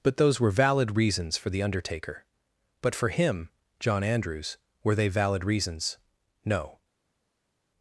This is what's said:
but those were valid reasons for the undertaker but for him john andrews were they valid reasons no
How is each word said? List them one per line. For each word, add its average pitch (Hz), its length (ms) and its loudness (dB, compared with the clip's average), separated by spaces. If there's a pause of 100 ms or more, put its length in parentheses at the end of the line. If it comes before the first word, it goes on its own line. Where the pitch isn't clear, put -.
but 135 140 2
those 147 220 4
were 110 120 4
valid 131 440 2
reasons 92 420 0
for - 120 -6
the 95 120 -2
undertaker 92 640 -4 (560)
but 123 140 0
for 117 140 0
him 98 400 -2 (300)
john 101 240 0
andrews 92 540 -2 (260)
were 107 120 2
they 104 120 2
valid 98 360 0
reasons 95 540 -4 (460)
no 92 360 -2 (1000)